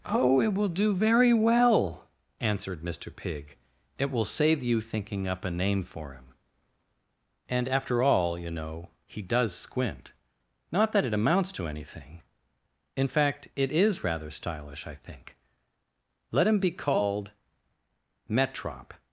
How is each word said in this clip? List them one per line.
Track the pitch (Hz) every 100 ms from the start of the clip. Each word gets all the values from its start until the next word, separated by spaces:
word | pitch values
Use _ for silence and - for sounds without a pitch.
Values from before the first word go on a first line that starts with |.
"Oh, | - 226 254 262
it | 226
will | 196 208
do | 170 214
very | 185 220 233 247
well," | 233 220 233 247 190 92 - - _ _ _
answered | 113 104 - 85
Mister | 85 82 -
Pig. | - 95 76 71 - _ _ _ -
"It | 139
will | 127
save | 107 - 156 156
you | 123 117
thinking | 110 110 101 101 95
up | 92
a | 95
name | 85 95 98
for | 87 82 73
him. | 65 65 _ _ _ _ _ _ _ _ _ _ _ -
And, | 123 123
after | 131 - 123
all, | 135 110 87 85
you | 85
know, | 82 78 80 87 _
he | _ -
does | 92 117 117
squint. | - - 127 120 67 - _ _ _ _ _ _
Not | 180 214
that | 214
it | 131
amounts | 107 117 180 185
to | - 82
anything, | 76 73 78 73 82 _ _ _ _ _ _ _
in | - 135
fact | 151 143 - - -
it | 135
is | 151 214 185
rather | 87 82 76
stylish, | - - 78 73 73 -
I |
think. | 73 - 69 - _ _ _ _ _ _ _ _ _ _
Let | 120 185
him | 214
be | 180
called | - - 101 101 101 101 _ _ _ _ _ _ _ _ _ -
Metrop." | 110 135 - 82 - - - _